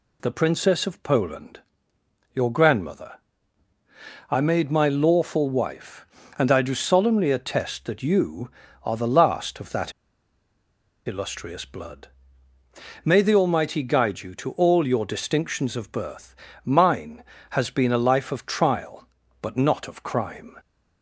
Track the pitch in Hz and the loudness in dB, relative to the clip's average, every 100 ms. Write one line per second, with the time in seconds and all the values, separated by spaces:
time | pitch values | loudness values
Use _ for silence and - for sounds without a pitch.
0 | _ _ 120 - 160 165 196 175 196 - | _ _ -6 0 0 2 2 2 -2 -8
1 | - 135 87 73 76 - _ _ _ _ | 0 0 0 -8 -16 -20 _ _ _ _
2 | _ _ _ 135 120 117 160 117 78 78 | _ _ _ -4 -2 4 4 4 -2 -12
3 | 78 - _ _ _ _ _ _ _ - | -16 -18 _ _ _ _ _ _ _ -20
4 | - - - 127 147 170 143 156 147 143 | -20 -20 -4 0 2 0 0 2 2 4
5 | 156 175 160 160 139 131 90 - - - | 4 4 2 -2 0 0 -2 -6 -18 -20
6 | - _ - - 131 135 131 131 - 185 | -20 _ -20 -2 4 4 2 -4 2 4
7 | 220 220 165 131 - 127 87 - - 104 | 4 2 2 0 -2 -4 -4 -10 -10 -6
8 | 135 196 95 80 123 - - - - 113 | 0 2 0 -6 -12 -14 -20 -10 -6 -2
9 | 117 143 156 - - - - 107 95 - | 2 4 4 2 -8 -12 -8 -6 -6 -10
10 | _ _ _ _ _ _ _ _ _ _ | _ _ _ _ _ _ _ _ _ _
11 | - 95 95 - 90 85 - 92 80 69 | -10 -8 -8 -10 -12 -12 -14 -14 -14 -16
12 | - _ _ _ _ _ _ - - - | -20 _ _ _ _ _ _ -20 -20 -6
13 | 156 185 202 208 180 165 156 156 127 139 | 2 4 6 4 4 2 0 -4 0 2
14 | 113 92 92 92 131 - 175 175 143 123 | 2 -2 -12 -10 -10 0 4 4 2 0
15 | 104 110 - 151 160 - 131 120 101 117 | 0 -6 -2 -2 -2 -4 -4 -4 -6 -8
16 | 82 - - - - - 123 143 180 110 | -8 -12 -20 -20 -20 -12 0 4 4 0
17 | 76 - - - - - 123 - 123 120 | -8 -18 -20 -20 -6 -4 -2 0 0 2
18 | 123 135 - 135 - - 151 113 - - | 2 0 -2 -10 -8 0 0 0 -6 -18
19 | _ _ _ _ 107 120 143 - - - | _ _ _ _ -6 0 0 0 -8 -14
20 | - 123 95 - - - _ _ _ _ | -6 -4 -6 -10 -18 -20 _ _ _ _